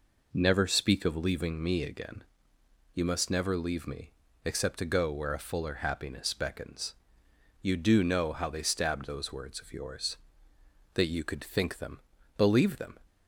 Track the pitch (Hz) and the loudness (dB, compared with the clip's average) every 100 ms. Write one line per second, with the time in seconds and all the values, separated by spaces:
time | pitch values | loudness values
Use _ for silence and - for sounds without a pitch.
0 | _ _ _ 92 90 95 92 - - 98 | _ _ _ 2 6 6 4 2 4 4
1 | 87 80 90 87 85 80 82 90 - - | 2 0 0 0 -2 -2 0 0 -2 -8
2 | - - - _ _ _ _ _ _ - | -12 -14 -18 _ _ _ _ _ _ -2
3 | 87 87 - 92 92 90 85 85 82 71 | 0 0 0 0 0 -2 -2 -4 -6 -10
4 | - _ _ _ 82 - 98 - 87 90 | -12 _ _ _ -4 0 -2 -2 0 0
5 | 82 73 73 73 - 87 80 69 85 67 | 0 -2 -4 -4 -4 -4 -4 -4 -4 -4
6 | 71 65 - - 69 - - - - - | -8 -6 -6 -4 -6 -6 -14 -10 -10 -10
7 | _ _ _ _ _ _ 95 92 85 110 | _ _ _ _ _ _ 0 2 6 6
8 | 87 90 80 76 82 76 76 - 80 73 | 6 2 0 -2 -4 -4 -4 0 0 0
9 | 69 71 69 67 69 - - - 65 - | -6 -8 -6 -8 -10 -14 -12 -10 -10 -6
10 | - - - _ - _ - _ _ - | -6 -6 -18 _ -20 _ -20 _ _ 0
11 | 87 82 78 73 - - 87 - 65 - | 0 0 -4 -8 -2 0 0 -4 -10 -12
12 | _ _ _ - 104 113 190 - - - | _ _ _ 4 6 6 4 0 -12 -14
13 | - _ | -20 _